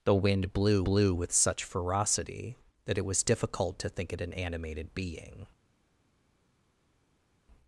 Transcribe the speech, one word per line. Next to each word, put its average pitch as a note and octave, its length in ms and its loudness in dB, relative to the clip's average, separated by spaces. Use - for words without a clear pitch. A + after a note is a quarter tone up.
The G2+ 120 6
wind G2 380 2
blew G2+ 300 4
blew G2 300 4
with E2+ 180 -2
such - 320 2
ferocity G2+ 920 -2
that G2+ 120 -2
it F#2+ 80 0
was F#2+ 180 0
difficult - 560 0
to G2+ 100 -4
think F2+ 220 -8
it F2 100 -6
an F2 120 -6
animated E2 600 -6
being. F#2 520 -10